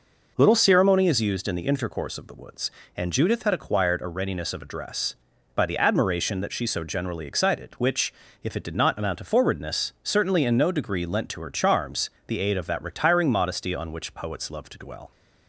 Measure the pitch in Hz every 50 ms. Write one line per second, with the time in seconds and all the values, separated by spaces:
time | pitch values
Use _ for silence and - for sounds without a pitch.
0 | _ _ _ _ _ _ _ - 135 180 233 - - 196 185 180 190 196 190 190
1 | 190 180 147 113 113 104 98 95 - 107 90 87 87 135 143 135 123 104 - 95
2 | 80 71 - - - - - - 64 - - - - - - - - _ _ -
3 | 90 87 80 123 151 196 233 233 - 214 185 - - - 110 98 92 87 87 -
4 | - 90 82 92 98 95 95 90 82 - - 78 - - - 80 69 - - -
5 | - - - _ _ _ _ _ _ _ _ - 95 80 85 - 131 202 226 165
6 | 113 95 90 87 - - 104 95 98 - - - 120 107 - 90 82 85 - 92
7 | 90 92 87 82 78 71 - - 185 196 165 87 65 - - _ 120 131 131 -
8 | - - _ - - - - _ - 110 - 104 - - 80 98 135 156 - -
9 | 104 101 87 - 87 - - 247 262 165 101 76 78 78 - - - - _ _
10 | _ - - 208 202 185 190 170 139 120 117 120 147 180 180 165 - - 101 90
11 | 87 85 92 110 - - - - 82 73 - - - 196 190 90 73 67 65 -
12 | - - _ _ _ - 117 87 98 101 101 92 85 92 85 80 80 85 - -
13 | - 165 175 175 170 147 113 101 90 87 87 - - 92 87 73 80 80 80 80
14 | - - - - - 82 76 - - - 78 76 73 - - - 69 67 55 50
15 | - - _ _ _ _ _ _ _